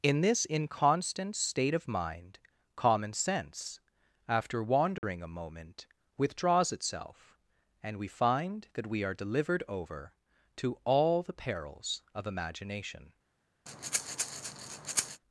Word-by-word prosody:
"In 145 +1 +5
this 230 +5 +5
inconstant 155 +6 +2
state 140 -5 +2
of 165 - -2
mind, 85 -4 -5 0.4
common 105 -1 +4
sense, - - -2 0.5
after 115 0 0
wandering 125 - +2
a 85 - -9
moment 80 0 -12 0.3
withdraws 175 +5 +4
itself, - - -6 0.5
and 110 -1 -6
we 100 0 -5
find 145 - +1
that 115 - -5
we 105 -1 -1
are 95 -1 -1
delivered 145 - 0
over 95 -5 -8 0.4
to 125 -1 -3
all 155 +7 +6
the 185 +1 -9
perils 95 - -5
of 105 - -7
imagination. 100 +1 -7
120 Hz, 110 wpm, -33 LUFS, 100-155 Hz, 0.5 s, all